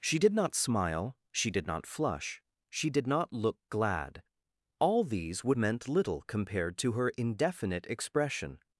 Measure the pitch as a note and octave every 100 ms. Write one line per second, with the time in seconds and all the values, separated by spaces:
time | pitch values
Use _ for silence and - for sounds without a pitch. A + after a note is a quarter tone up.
0 | - D#3+ G3+ G#3+ F#3 - - A2 F2+ D#2+
1 | A2 - _ - A#2 G2 D#2+ E2 - -
2 | D3 D#2 - - _ _ _ - D#3 C#3+
3 | B2 D3 E3+ A#2 G#2+ - _ G#2+ G#2+ F2
4 | C#2 - _ _ _ _ _ _ E3+ A3+
5 | F3 G2+ E2 F2+ A#2+ C3+ G#2+ A#2 - E3
6 | F#3+ D2+ - G#2+ G2 G2 E2+ F2+ B2+ A2+
7 | B2 A#2+ A#2 G#2+ D#3+ - G2+ F2+ - A#2
8 | - D3 D3 - D2 C2 _